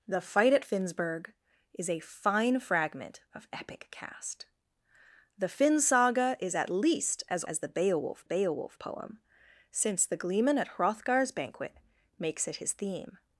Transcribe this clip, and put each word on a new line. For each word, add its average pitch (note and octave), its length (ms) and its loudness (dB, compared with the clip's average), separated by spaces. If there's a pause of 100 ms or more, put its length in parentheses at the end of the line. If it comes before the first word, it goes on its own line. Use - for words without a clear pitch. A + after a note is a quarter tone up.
The F3+ 140 -2
'Fight A#3 320 6
at C#4 120 4
Finnsburg' F3 680 -4 (400)
is F3+ 160 -6
a E3 100 0
fine A3 600 0
fragment - 640 -2 (120)
of - 200 -16
epic - 380 -14
cast. - 560 -12 (920)
The F#3+ 120 -2
Finn D4+ 300 4
saga B3+ 600 4
is F3+ 140 -4
at F3 160 0
least A3+ 600 0
as - 180 -4
as D#3+ 120 -6
the C#3+ 100 -6
Beowulf E3+ 560 0
Beowulf F3 560 -2
poem, - 420 -10 (520)
since - 340 0
the - 100 -2
gleeman A3 420 2
at - 180 -2
Hrothgar's B3 560 2
banquet - 440 -8 (420)
makes D#3+ 300 -4
it D#3 80 -8
his - 160 -6
theme. F#3+ 460 -8 (220)